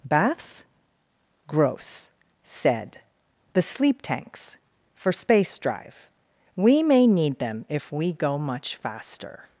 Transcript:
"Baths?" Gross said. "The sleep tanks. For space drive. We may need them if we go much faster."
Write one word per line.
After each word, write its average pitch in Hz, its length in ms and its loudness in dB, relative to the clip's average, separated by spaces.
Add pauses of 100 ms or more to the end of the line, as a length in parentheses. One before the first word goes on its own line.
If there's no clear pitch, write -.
"Baths?" 170 600 0 (840)
Gross - 640 -2 (320)
said. - 560 -2 (540)
"The 185 80 4
sleep 269 400 0
tanks. - 560 -10 (380)
For - 160 -2
space 202 460 2
drive. - 500 -8 (480)
We 247 280 4
may 262 240 6
need 160 320 2
them 113 300 -6
if 147 220 -6
we 165 220 -2
go 143 240 -2
much 143 380 -6
faster." - 760 -12 (100)